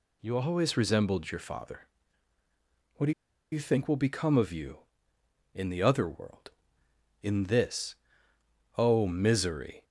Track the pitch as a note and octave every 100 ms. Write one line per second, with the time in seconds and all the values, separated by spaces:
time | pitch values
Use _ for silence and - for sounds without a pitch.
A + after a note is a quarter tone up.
0 | _ _ A2 B2 C#3 F3 D#3+ - G#2 G#2+
1 | G2+ F#2 D2+ E2 - A#1+ - - _ _
2 | _ _ _ _ _ _ _ _ _ _
3 | C#3+ D#3 _ _ _ D#3 - C3+ - C#3
4 | C3+ - D#3+ C#3 F#2+ E2+ C2+ - _ _
5 | _ _ _ _ _ - F#2+ F2+ G#2+ C3
6 | F2 - - - - _ _ _ _ _
7 | _ _ G#2 G2+ F#2+ A#2+ - - - -
8 | _ _ _ _ _ _ _ - A#2 A2+
9 | G2 F2 G#2 A2+ F2+ D2+ B1+ - _